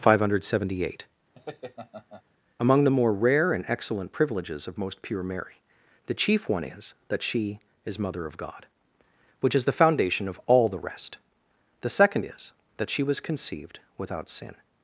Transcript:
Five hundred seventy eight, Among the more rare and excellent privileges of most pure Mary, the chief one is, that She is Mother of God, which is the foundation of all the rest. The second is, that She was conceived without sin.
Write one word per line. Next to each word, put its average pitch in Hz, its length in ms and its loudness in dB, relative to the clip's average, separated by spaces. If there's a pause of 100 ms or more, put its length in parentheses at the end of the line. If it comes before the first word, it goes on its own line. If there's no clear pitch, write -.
Five 110 180 8
hundred 101 240 2
seventy 98 320 -2
eight, 87 280 -4 (1600)
Among 135 240 6
the 135 80 4
more 120 200 4
rare 135 400 2
and 92 160 -2
excellent 110 440 -4
privileges 92 560 -2
of 90 100 -10
most 95 240 -6
pure 98 220 -4
Mary, 92 400 -8 (440)
the - 60 -6
chief - 380 0
one 87 140 0
is, - 320 -12 (120)
that 104 140 -2
She 104 380 -2 (260)
is 98 120 -6
Mother 90 280 -4
of 76 100 -10
God, - 300 -12 (760)
which 131 160 2
is 123 80 2
the 139 80 2
foundation 127 560 2
of 92 180 -8
all 123 220 6
the 95 100 -4
rest. - 380 -10 (640)
The - 80 -4
second 196 380 4
is, - 300 -12 (240)
that 104 120 -2
She - 140 -2
was 139 160 0
conceived - 600 -6 (180)
without 90 300 -6
sin. - 260 -10 (280)